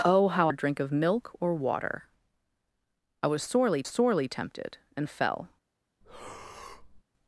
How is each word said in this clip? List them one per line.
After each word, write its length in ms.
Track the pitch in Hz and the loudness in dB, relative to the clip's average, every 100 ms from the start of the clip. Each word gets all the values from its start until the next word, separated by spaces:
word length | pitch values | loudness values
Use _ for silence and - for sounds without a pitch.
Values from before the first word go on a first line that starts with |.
Oh, 260 | 175 190 196 | 6 6 4
how 200 | 180 160 | 4 2
a 80 | |
drink 240 | 143 143 143 | 2 -2 -2
of 140 | 139 | -2
milk 420 | 143 165 226 - - | 2 2 0 -4 -6
or 120 | 175 | -4
water! 520 | 165 131 - - - - _ _ _ _ _ _ _ _ _ _ _ | 0 -2 -2 -4 -8 -12 _ _ _ _ _ _ _ _ _ _ _
I 20 | 147 | 0
was 160 | 151 | 0
sorely 420 | - 247 254 147 | 0 2 4 2
sorely 440 | - - 247 185 135 | 0 2 4 2 0
tempted 520 | - 95 - 50 - _ - | -4 -8 -8 -12 -14 _ -8
and 100 | 147 | -8
fell. 440 | - 120 - 175 _ _ _ _ _ - - - - - - - - - - _ _ | 0 0 0 -8 _ _ _ _ _ -20 -18 -16 -16 -18 -18 -18 -20 -20 -20 _ _